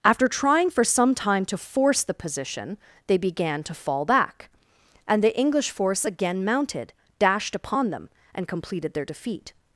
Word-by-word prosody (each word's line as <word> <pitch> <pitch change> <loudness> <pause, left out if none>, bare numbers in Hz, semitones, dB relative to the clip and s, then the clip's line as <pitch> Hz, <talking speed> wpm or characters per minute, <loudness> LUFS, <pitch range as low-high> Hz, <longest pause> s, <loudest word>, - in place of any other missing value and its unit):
After 230 +4 +6
trying 300 +7 +3
for 240 - +3
some 245 +3 +5
time 200 -6 0
to 195 +1 -4
force 270 +8 +2
the 185 - -5
position, 155 +5 -7 0.3
they 195 - +3
began 170 -5 -2
to 165 - -9
fall 140 -2 -3
back; 265 - +1 0.6
and 210 0 +3
the 220 +1 +4
English 290 +2 +2
force 195 -1 0
again 190 -2 -2
mounted, 260 +7 -2 0.3
dashed 200 +1 +3
upon 235 +3 -2
them, - - -10 0.2
and 185 -2 -6
completed 170 -1 -6
their 150 -2 -4
defeat. 165 - -9
200 Hz, 165 wpm, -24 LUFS, 175-245 Hz, 0.6 s, After